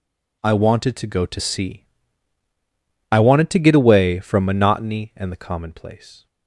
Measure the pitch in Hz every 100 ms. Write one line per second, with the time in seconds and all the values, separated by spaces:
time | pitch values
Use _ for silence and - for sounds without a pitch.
0 | _ _ _ _ 107 104 107 117 131 -
1 | 107 92 90 - - - 95 - _ _
2 | _ _ _ _ _ _ _ _ _ _
3 | _ 110 113 143 165 190 156 156 120 101
4 | 92 90 - 101 95 98 101 107 110 107
5 | 107 _ 95 90 - 85 82 - - 87
6 | - - _ _